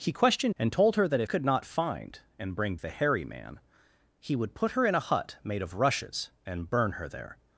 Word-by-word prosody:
He 170 - -1
questioned 245 +1 +4
and 115 0 +1
told 205 - +5
her 205 -4 +4
that 135 -3 +2
if 110 - -1
could 130 +5 -2
not 135 -1 +3
find 165 +1 -4 0.2
and 95 -1 -7
bring 105 -2 -2
the - - -8
hairy - - +1
man - - -14 0.6
he 145 - -3
would 110 -4 -3
put 225 - -1
her 255 0 +3
in 200 -6 +4
a - - -1
hut - - -1
made 100 -2 -4
of 90 -1 -8
rushes 135 +5 0
and 85 -3 -7
burn 115 -3 +2
her - - -7
there. - - -12
130 Hz, 230 wpm, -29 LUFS, -, 0.6 s, told